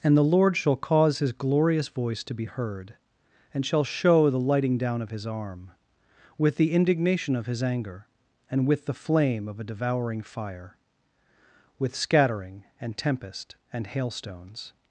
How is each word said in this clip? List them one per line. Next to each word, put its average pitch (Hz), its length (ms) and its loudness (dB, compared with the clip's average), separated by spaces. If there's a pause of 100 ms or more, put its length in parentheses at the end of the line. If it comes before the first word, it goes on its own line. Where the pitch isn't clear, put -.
And 147 140 6
the 147 60 6
Lord 180 340 4
shall 139 180 2
cause 156 440 2
His 135 120 0
glorious 151 560 0
voice 117 360 -4
to - 100 -8
be 117 120 -4
heard, 104 500 -8 (580)
and 135 120 -2
shall 151 180 0
show 160 460 4
the 131 100 0
lighting 135 380 0
down 120 240 -2
of 110 80 -8
His 110 180 -8
arm, 98 440 -10 (680)
with 151 180 2
the 160 180 2
indignation 175 600 2
of 117 100 -4
His 120 160 -4
anger, 113 460 -4 (420)
and 131 160 0
with 147 200 0
the 139 80 -4
flame 131 540 0
of 104 120 -10
a 113 40 -8
devouring 113 580 -4
fire, 95 560 -12 (1000)
with 127 180 -4
scattering, 101 680 2 (160)
and 113 180 -8
tempest, - 580 -6 (160)
and 113 160 -6
hailstones." 104 880 -8 (160)